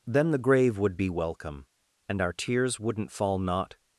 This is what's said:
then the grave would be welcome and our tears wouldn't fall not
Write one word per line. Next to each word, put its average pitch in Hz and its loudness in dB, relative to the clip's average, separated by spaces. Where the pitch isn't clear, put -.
then 143 2
the 147 2
grave 127 4
would 98 0
be 95 0
welcome 82 -6
and 98 -2
our 90 0
tears 123 -2
wouldn't 107 -4
fall 98 -2
not 92 -2